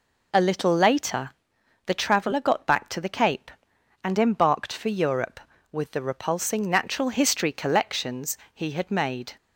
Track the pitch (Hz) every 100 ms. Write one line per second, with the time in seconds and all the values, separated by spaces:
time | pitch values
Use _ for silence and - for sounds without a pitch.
0 | _ _ _ - 185 185 185 170 196 285
1 | - 127 131 _ _ _ _ _ - 185
2 | - 202 196 277 269 - - 143 - -
3 | 185 - 220 143 - - _ _ _ _
4 | 190 190 233 196 160 147 - - 220 202
5 | 151 131 - - - _ _ 151 147 147
6 | 131 131 - 170 - 220 202 180 - -
7 | 262 233 277 - 160 - 139 180 - -
8 | 127 127 143 - - - 160 151 185 196
9 | 139 123 123 - _